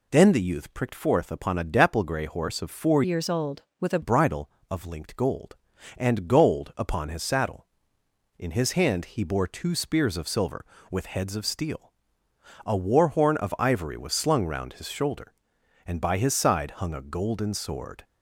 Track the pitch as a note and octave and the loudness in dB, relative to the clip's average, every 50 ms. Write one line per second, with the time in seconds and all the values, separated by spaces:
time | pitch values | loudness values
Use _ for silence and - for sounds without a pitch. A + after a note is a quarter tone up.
0 | _ _ - C#3+ F#3+ G#3 F3+ A#2 F2+ F2+ E2 C#2+ - - _ - C#3 - - - | _ _ 6 8 8 8 8 4 2 0 -2 -4 -6 -10 _ -8 -8 -8 -8 -4
1 | - D#3+ A#2+ F2+ E2 - E2 - - G2 F2+ F2 E2+ D#2+ D#2 A#2 D#3 - - A#2 | 0 2 2 2 2 -2 -10 -6 -4 -2 -2 -2 -2 0 4 4 4 6 4 0
2 | F#2 D2+ E2 D#2 D#2 D2+ - E2+ D#2 F#2 - - - - - - - D#3+ D#3 D3 | 0 0 -4 -4 -4 -4 -4 -4 -4 -4 -4 -6 -8 -10 -10 -4 0 2 2 4
3 | B2+ F3+ F3 E3 E3 - F3 E3 D3+ C#3+ C#3 - _ _ _ _ F3+ F3 - E3+ | 2 2 -2 -2 -2 -2 -4 -2 -4 -6 -8 -12 _ _ _ _ -4 -2 -2 -2
4 | - - A2+ C#3 D#3+ A#2+ D#2 D2 D2 _ _ _ _ _ F#2+ E2+ - E2+ E2 D#2 | 0 2 2 4 4 2 0 -4 -8 _ _ _ _ _ -8 -6 -6 -8 -10 -10
5 | D#2 - - - A#2+ C3+ F#2+ C2+ A1 - - _ _ _ _ _ - - - - | -12 -12 -6 -2 -2 -2 -2 -4 -10 -16 -20 _ _ _ _ _ -20 -20 -10 -2
6 | B2+ B2 A#2+ G2+ F2 E2 A#2+ D3+ E3 A#2+ D#2+ C#2+ C#2+ - - - A2 - - F2+ | 0 0 0 0 0 4 6 6 6 6 4 0 -4 -10 -8 -8 -4 -4 -4 -4
7 | D2+ D2+ D#2+ E2 - - C3+ C3+ B2+ - - - _ _ _ _ _ _ _ _ | -4 -6 -8 -8 -4 -2 -2 -2 -2 -2 -6 -14 _ _ _ _ _ _ _ _
8 | _ _ _ _ _ _ _ - F2+ E2+ D#2+ A2 B2+ - - F3 F#3 C#3 G2 F2 | _ _ _ _ _ _ _ -10 -10 -4 -2 -2 -2 0 2 2 2 2 2 0
9 | E2+ - - - G2+ D#2 G2 G2 F#2 - - - - F3 F3 - - - - D#3+ | -4 -6 -4 -6 -4 -2 0 0 0 -2 -4 -6 -4 -2 -2 -2 -4 -2 0 0
10 | D3+ A2+ D#2+ F2 D#2 - - A2+ F#2+ D#2+ - - - _ - - - _ - F#2 | 2 0 -2 -4 -6 -4 -2 -2 -2 -2 -4 -10 -16 _ -20 -20 -12 _ -6 -6
11 | - - - G2 F#2+ G2 G2 G#2+ G#2 - - - D#3 D#3+ A#2+ - _ _ _ _ | -6 -4 -4 -4 -4 -4 -6 -6 -6 -6 -6 -4 -4 -6 -6 -8 _ _ _ _
12 | _ _ _ _ _ _ _ _ _ - - - - G2+ G#2+ F#2+ F2+ F#2 A#2 D3+ | _ _ _ _ _ _ _ _ _ -20 -20 -12 -4 -2 -2 0 2 4 6 6
13 | F3 D#3 - D#3 D3+ D3+ D#3 - - G2+ - - A#2+ C3 C3 - E2+ D2+ B1 A#1 | 6 6 4 4 4 4 4 2 -2 -4 -2 0 2 2 2 2 0 -6 -8 -8
14 | B1 E2+ - - - D3+ D#3+ B2+ F#2 D#2+ D2+ C2 B1+ B1+ - - - - - - | -6 -4 -4 -2 2 2 2 2 2 0 -2 -4 -6 -8 -10 -12 -12 -12 -4 -2
15 | C#3+ C#3+ A#2 - - - _ _ _ _ _ _ _ _ _ _ _ - E2+ E2 | -2 -2 -2 -6 -12 -20 _ _ _ _ _ _ _ _ _ _ _ -6 -4 -2
16 | - F2 F#2 F#2+ A2+ C#3 - - - C#3 G2+ E2 D2 D2 - - F#2+ E2+ D#2 C#2 | 0 0 2 2 2 2 2 2 2 2 2 2 -2 -6 -6 -6 -6 -4 -4 -6
17 | C2+ C#2+ D2+ E2+ G2 A2 A2+ F#2+ G#2+ G#2 G2+ - - - D2+ B1+ C2 - - - | -8 -8 -4 -4 -2 -2 -2 -2 -4 -4 -4 -6 -6 -6 -6 -6 -8 -10 -14 -18
18 | - _ _ _ | -20 _ _ _